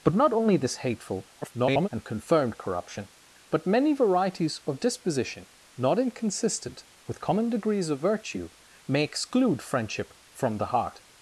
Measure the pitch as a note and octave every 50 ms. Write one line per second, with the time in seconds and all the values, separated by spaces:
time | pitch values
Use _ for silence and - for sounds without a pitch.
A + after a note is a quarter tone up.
0 | - D#3+ D#3 G#3 C#4+ D4+ A3+ A3+ A3+ A3 F#3+ D3+ C3 A#2+ - - - C3 A2+ -
1 | - - G2+ F#2 - - - - - - - A#2 B2 C3 C3+ C#3+ F3 G3+ - -
2 | - - A#2+ G#2 - - E3+ D#3+ C3+ A#2 G#2 - - G2+ F2+ F2 - - - G#2+
3 | G2+ - - - - - - - - - - D3 - F3+ G3+ B3 C#4 D#4 D4 C#4
4 | B3+ G3+ F3+ F3+ F#3+ G3 F3+ - F3 D3+ - - - - C#3 C3 - B3 - -
5 | - F#3 D3+ C3 A2 - - - F2+ - - - - - - - B2+ C3 E3+ G#3+
6 | C4 B3 - - A3+ G#3+ - - - G#3 - - - - - - - - - -
7 | - - A#2 - - - D#3+ G#3 A3+ A#3 A#3 G#3+ - G#3+ G#3 G3+ F3 D#3 D3 C3
8 | D3+ G3 A3 G3+ - - - - - E2 - - - - - - - - C3+ C#3+
9 | D3+ - - - - - - B3 C4+ A#3 D3+ A2 - - - B2+ A2+ G#2 - -
10 | G2+ - - - - - - - - B2 G#2+ G#2 G#2 - - A#2 G2+ - - -
11 | - - - -